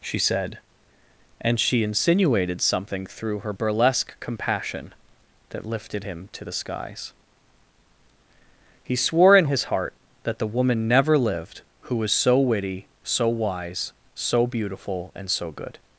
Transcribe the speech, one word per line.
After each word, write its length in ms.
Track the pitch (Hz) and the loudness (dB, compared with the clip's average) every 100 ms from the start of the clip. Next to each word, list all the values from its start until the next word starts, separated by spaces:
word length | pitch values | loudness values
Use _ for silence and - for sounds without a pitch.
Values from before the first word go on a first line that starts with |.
she 160 | - 104 | -4 -2
said, 400 | - 98 92 - _ _ _ _ _ _ _ _ | 0 0 -2 -8 _ _ _ _ _ _ _ _
and 200 | 117 120 | 0 0
she 240 | - 120 | 2 0
insinuated 760 | 107 107 - 185 175 110 90 90 | 0 0 2 4 4 4 2 0
something 440 | - 95 101 95 | 0 -2 -2 -6
through 340 | 95 - 113 104 | -6 -6 -4 -4
her 140 | 110 | -4
burlesque 680 | 101 107 107 123 127 - - | -2 -2 4 4 2 -6 -8
compassion 760 | - 113 - 104 - 73 69 - _ _ _ _ _ | -8 -6 -2 -2 -4 -8 -10 -18 _ _ _ _ _
that 160 | 110 107 | -10 -6
lifted 380 | 110 - 104 | -6 -6 -8
him 260 | 107 85 98 | -6 -10 -12
to 120 | - | -12
the 100 | 87 | -10
skies. 600 | - - 92 - 104 - _ _ _ _ _ _ _ _ _ _ _ _ _ _ _ _ _ | -8 -8 -8 -8 -10 -16 _ _ _ _ _ _ _ _ _ _ _ _ _ _ _ _ _
He 140 | - 127 | -4 -2
swore 380 | - 160 185 | 0 6 8
in 100 | 196 | 8
his 200 | 151 135 | 6 -2
heart 280 | - 95 90 _ _ _ | -2 -2 -2 _ _ _
that 140 | - 110 | -6 -2
the 80 | 107 | -2
woman 400 | 117 127 117 113 | 0 2 2 4
never 300 | 127 143 151 | 4 6 2
lived 440 | 117 87 82 - _ _ | 2 -2 -6 -16 _ _
who 120 | - | -4
was 160 | 120 107 | -2 0
so 260 | - 127 127 | 2 4 4
witty, 500 | 131 107 95 95 - _ | 4 2 0 -6 -10 _
so 260 | - - 117 | -6 0 0
wise, 640 | 117 107 90 87 90 - _ _ | 2 -2 -2 -6 -6 -8 _ _
so 320 | - - 120 | -10 0 2
beautiful, 680 | 123 120 104 92 - 92 87 | 2 0 -4 -4 -6 -6 -6
and 160 | - 98 | -10 -6
so 200 | - 85 | -4 -6
good. 280 | 76 - - _ | -8 -10 -12 _